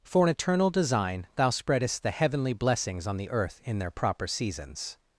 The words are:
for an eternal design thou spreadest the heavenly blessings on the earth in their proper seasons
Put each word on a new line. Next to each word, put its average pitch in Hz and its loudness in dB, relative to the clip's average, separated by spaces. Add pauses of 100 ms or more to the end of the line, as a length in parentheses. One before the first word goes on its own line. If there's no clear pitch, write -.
for 180 4
an 170 6
eternal 185 2
design 110 0
thou 131 4
spreadest 123 0
the 104 0
heavenly 135 0
blessings 101 0
on 98 -2
the 98 -6
earth 107 -2
in 107 -2
their 90 -4
proper 98 -2
seasons 76 -6 (200)